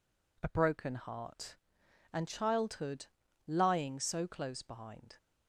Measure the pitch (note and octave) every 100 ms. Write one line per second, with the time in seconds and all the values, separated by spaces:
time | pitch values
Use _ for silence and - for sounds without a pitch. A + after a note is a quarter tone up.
0 | _ _ _ _ - D#3+ D#3+ D3+ C#3 B2+
1 | - A#2 A#2 - - - _ _ _ _
2 | _ E3 E3 - G#3+ A3+ A3 - C#3+ C#3
3 | - _ _ _ - D#3+ F#3 F3+ C#3+ C3+
4 | - E3+ F3 - C3+ B2+ - A#2 A2 G#2+
5 | G#2+ - _ _